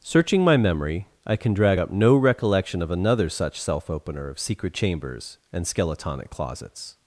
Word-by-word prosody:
Searching 170 Hz, +3 st, +3 dB
my 165 Hz, -4 st, +7 dB
memory, 85 Hz, -, -1 dB, 0.2 s
I 110 Hz, -, +1 dB
can 110 Hz, 0 st, -1 dB
drag 100 Hz, -2 st, +4 dB
up 90 Hz, -, -2 dB
no 110 Hz, +7 st, +6 dB
recollection 110 Hz, -9 st, +2 dB
of 85 Hz, -, -4 dB
another 95 Hz, +2 st, +1 dB
such 80 Hz, -, -4 dB
self -, -, -4 dB
opener 70 Hz, -1 st, -7 dB
of 70 Hz, -, -14 dB
secret -, -, -4 dB
chambers 70 Hz, -8 st, -5 dB
and 85 Hz, -1 st, -5 dB
skeletonic 80 Hz, -8 st, -4 dB
closets. -, -, -10 dB
95 Hz, 170 wpm, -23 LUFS, 80-115 Hz, 0.2 s, my